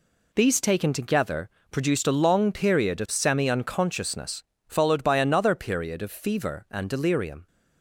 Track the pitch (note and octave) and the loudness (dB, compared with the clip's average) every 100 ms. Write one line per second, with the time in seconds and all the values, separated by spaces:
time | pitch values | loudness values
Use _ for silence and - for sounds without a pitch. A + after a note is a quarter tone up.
0 | _ _ _ - B3 - - F#3 D#3 C#3 | _ _ _ 2 2 2 2 2 2 -2
1 | A#2+ D3+ C3 D#2+ F2+ _ _ - C3+ C#3+ | 0 0 2 -4 -6 _ _ -4 0 0
2 | C#3+ C#3 D#3+ F#3+ G#3 F#3+ G3+ F3 G2+ F2+ | 0 2 4 4 2 0 2 2 2 -2
3 | G#2+ - D3+ C#3 C3+ B2 A#2+ - F3+ - | -4 0 0 2 0 0 -2 -2 -2 -2
4 | G2 - C2+ - _ _ _ - D#3 D#3 | -6 -8 -10 -12 _ _ _ 0 2 2
5 | C#3+ C#3 C3+ D#3+ G#3+ F3 - F2+ E2 E2 | 2 2 4 2 2 0 -2 -4 -4 -6
6 | G#2 - G#3 G#3+ F2+ D2 _ G2+ F#2+ C3+ | -8 -6 -4 -2 -4 -8 _ -8 -4 -2
7 | E3 E3 E2+ D2 - _ _ _ | 0 0 -2 -8 -20 _ _ _